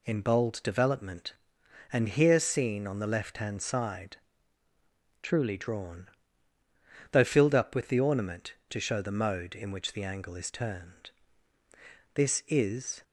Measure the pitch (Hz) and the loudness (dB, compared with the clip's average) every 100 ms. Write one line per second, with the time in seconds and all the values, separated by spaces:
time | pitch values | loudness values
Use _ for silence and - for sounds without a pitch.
0 | - 107 101 117 120 - - 101 131 135 | -2 -2 2 4 2 -2 -4 2 2 0
1 | 95 87 - - _ _ _ - - 123 | -6 -12 -12 -16 _ _ _ -20 -4 -2
2 | 110 113 165 165 - - 123 104 101 98 | 0 4 6 6 4 -2 -2 -4 -6 -4
3 | 107 110 - - 104 101 - 127 113 92 | -2 -2 -2 -6 -6 -6 -4 -2 -2 -6
4 | 92 - _ _ _ _ _ _ _ _ | -14 -20 _ _ _ _ _ _ _ _
5 | _ _ - 165 120 98 - 107 90 85 | _ _ 0 0 2 -2 -6 -6 -8 -12
6 | 92 _ _ _ _ _ _ _ _ - | -16 _ _ _ _ _ _ _ _ -20
7 | - 139 120 147 147 139 - 131 - 123 | 2 4 6 6 6 4 2 -4 0 2
8 | 139 139 95 87 - - _ 113 - 110 | 2 2 -2 -8 -12 -18 _ -8 -4 -4
9 | 98 101 107 92 90 - 101 95 - 104 | -2 0 0 -2 -6 -10 -8 -6 -8 -6
10 | 95 98 92 87 - - 117 92 87 - | -6 -6 -8 -10 -10 -6 -6 -6 -12 -20
11 | - _ _ _ _ _ _ - - - | -20 _ _ _ _ _ _ -20 -20 -20
12 | _ - 139 - - 151 101 117 - - | _ 0 2 0 0 2 2 -2 -8 -12
13 | _ | _